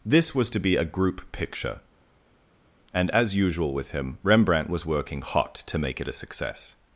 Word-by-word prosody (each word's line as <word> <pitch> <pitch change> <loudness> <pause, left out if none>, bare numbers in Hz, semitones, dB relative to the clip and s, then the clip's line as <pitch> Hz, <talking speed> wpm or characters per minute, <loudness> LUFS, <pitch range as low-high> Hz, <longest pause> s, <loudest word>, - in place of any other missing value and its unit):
This 160 +1 +6
was 125 -4 +2
to 105 - 0
be 95 -1 +3
a 85 - +2
group 95 +3 -2
picture, - - -6 1.1
and 90 0 +2
as 110 -3 +3
usual 85 -7 +1
with 70 0 -5
him, 65 -4 -5
Rembrandt 100 -6 +5
was 85 -1 -3
working 75 -3 -3
hot - - -1
to 85 - -2
make 65 -5 -3
it - - -6
a - - -3
success. - - -4
90 Hz, 180 wpm, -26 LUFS, 75-105 Hz, 1.1 s, This